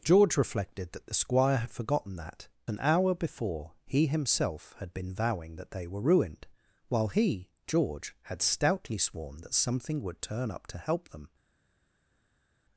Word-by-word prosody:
George 195 +4 +7
reflected 100 - -2
that - - -12
the - - -13
Squire 130 +2 +4
had 120 0 -4
forgotten 115 -5 -2
that 80 -2 -12 0.2
an 105 - -3
hour 180 +6 +4
before 95 - -5
he 150 +4 +3
himself 135 - 0
had 90 -3 -10
been 95 0 -7
vowing 90 -7 -2
that 95 - -13
they 90 -3 -7
were 100 +3 -7
ruined, 125 - +3 0.4
while 110 -2 +2
he, 170 - 0 0.2
George, 75 -1 -1
had - - -9
stoutly - - +2
sworn 75 -2 -1
that - - -13
something 130 +4 +2
would 90 -1 -8
turn 115 +1 -3
up 85 - -12
to - - -10
help 160 - -3
them. 75 -1 -16
110 Hz, 160 wpm, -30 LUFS, 90-145 Hz, 0.4 s, George